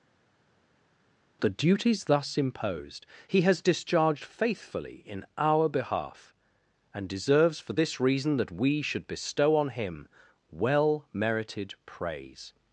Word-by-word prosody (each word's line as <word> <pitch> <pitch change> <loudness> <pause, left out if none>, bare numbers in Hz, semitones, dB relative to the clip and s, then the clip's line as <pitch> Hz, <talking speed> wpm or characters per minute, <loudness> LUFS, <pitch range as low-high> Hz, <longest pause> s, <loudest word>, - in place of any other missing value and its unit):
The - - +2
duties 195 - +2
thus 145 -1 +1
imposed 120 - -4 0.2
he 190 -1 +4
has 180 -1 +3
discharged 160 -4 +2
faithfully 220 -3 -5
in 100 -2 -12
Our 155 +1 +3
behalf, - - -5 0.6
and 100 -2 -7
deserves 145 - +3
for - - -8
this 160 -1 0
reason 135 +3 +2
that 115 - -2
We 140 - +1
should - - -4
bestow 150 +1 +1
on 150 -2 +1
him 95 - -8 0.4
well 145 - +1
merited 110 -1 -3
praise. 65 -1 -10
145 Hz, 120 wpm, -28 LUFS, 110-155 Hz, 0.6 s, he